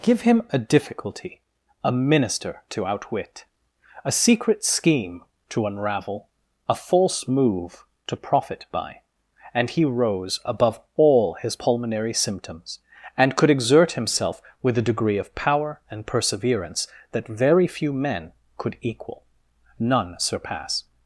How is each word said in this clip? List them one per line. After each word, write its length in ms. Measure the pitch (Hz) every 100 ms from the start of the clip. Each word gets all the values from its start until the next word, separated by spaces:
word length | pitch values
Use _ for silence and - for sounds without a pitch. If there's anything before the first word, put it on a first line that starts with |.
Give 200 | - 240
him 200 | 233 233 -
a 80 | 135
difficulty, 840 | 110 151 - - 104 - - - _ _ _ _
a 80 | 123
minister 720 | 127 131 156 113 - 92 - _
to 160 | - 92
outwit, 580 | 101 - 107 - - _ _ _ _ _ -
a 80 | -
secret 540 | - - 233 - 208
scheme 560 | - - 170 143 92 85 _ _ _
to 180 | 120 104
unravel, 600 | 101 104 101 95 104 _ _ _ _ -
a 60 |
false 540 | - - 180 185 - -
move 580 | 131 127 92 87 - _ _ -
to 80 |
profit 520 | - - 139 - - -
by, 300 | 82 80 - _ _ _ _ -
and 160 | 120 123
he 140 | -
rose 560 | 151 120 117 95 92 -
above 340 | - 113 117 - _
all 420 | - 156 127 98 80
his 160 | 117
pulmonary 580 | - - 120 117 110 110
symptoms, 680 | 110 - 95 - 82 - - _ - - -
and 200 | 135 -
could 120 | 151
exert 440 | 139 113 147 170
himself 500 | - 110 - 90 87 _ _
with 160 | 131 120
a 120 | 113
degree 280 | 113 110 101
of 180 | -
power 460 | - 147 147 151 147 _
and 140 | 107
perseverance 840 | 107 117 - 101 120 117 82 80 - - _
that 140 | 117 110
very 400 | 110 131 175 180
few 240 | - 151
men 420 | 135 139 95 80 _ _ -
could 180 | - -
equal, 400 | 120 110 - - _ _ _ _ _ _
none 380 | 117 127 90 85
surpass. 680 | - 104 - 85 - - _ _